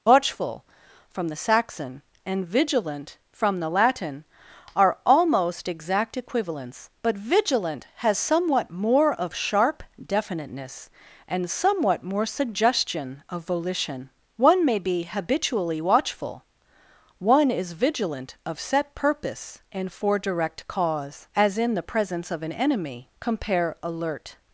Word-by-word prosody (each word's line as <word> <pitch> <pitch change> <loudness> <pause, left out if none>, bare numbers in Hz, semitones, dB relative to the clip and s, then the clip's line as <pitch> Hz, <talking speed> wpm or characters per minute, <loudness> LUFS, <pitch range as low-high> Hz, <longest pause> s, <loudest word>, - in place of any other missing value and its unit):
Watchful, 265 +5 +4 0.4
from 180 -3 -4
the 155 - -6
Saxon, 155 - 0 0.2
and 190 0 -3
vigilant, 210 - -1
from 205 -5 0
the 160 - -2
Latin, 180 - +1 0.5
are 190 0 +5
almost 220 - +4
exact 185 - -2
equivalents; 170 - -6
but 230 -3 0
vigilant 220 - +1
has 215 -4 +1
somewhat 310 - +2
more 245 - +3
of 180 -8 -4
sharp 230 +9 +1 0.2
definiteness 155 -11 -5 0.4
and 180 -1 -3
somewhat 380 - +2
more 200 +4 -2
suggestion 215 - 0
of 175 -2 -7
volition; 170 -7 -3 0.3
one 325 +8 +7
may 240 -8 +3
be 180 -2 -1
habitually 190 - -1
watchful; 220 - +1 0.7
one 260 +8 +5
is 180 -7 -3
vigilant 170 - -2
of 165 -2 -6
set 285 +1 0
purpose 295 +1 -3
and 190 -2 -6
for 205 +1 +1
direct 175 -5 -3
cause, 155 -6 -3
as 205 0 +4
in 235 0 +1
the 175 - -1
presence 185 -5 -3
of 165 -2 -4
an 160 +1 -5
enemy. 170 - -2
Compare 190 -8 -1
ALERT. 165 -4 -6
195 Hz, 125 wpm, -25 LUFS, 165-240 Hz, 0.7 s, one